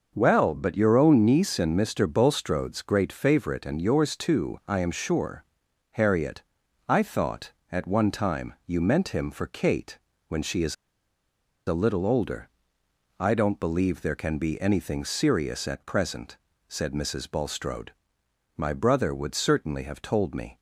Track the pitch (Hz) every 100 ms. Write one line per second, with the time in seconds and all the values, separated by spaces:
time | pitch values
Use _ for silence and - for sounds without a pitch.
0 | _ 101 127 226 107 73 87 85 110 120
1 | 156 135 107 147 196 - 82 85 110 -
2 | 92 73 131 147 - 76 65 - - 101
3 | 95 - 139 147 - 65 71 73 92 143
4 | 151 - - 139 67 - - 98 87 -
5 | - 165 82 - _ _ _ _ _ -
6 | 107 90 69 - _ _ _ _ - 156
7 | 214 117 73 57 - _ _ 90 87 107
8 | 104 - 101 73 62 - - 85 90 156
9 | 190 82 73 - 87 - 170 78 - -
10 | _ _ _ 80 73 95 80 - _ _
11 | _ _ _ _ _ _ - 82 110 98
12 | 98 127 92 62 - _ _ _ _ _
13 | _ _ 95 113 104 101 85 82 92 80
14 | 80 73 80 78 80 76 98 98 - 71
15 | 71 - 156 104 67 60 - 69 - 107
16 | 85 58 62 - _ _ _ - 76 71
17 | 71 69 - 80 73 - 73 60 55 _
18 | _ _ _ _ _ - 76 69 117 135
19 | 85 69 71 - - 147 80 69 65 73
20 | - 110 85 67 57 -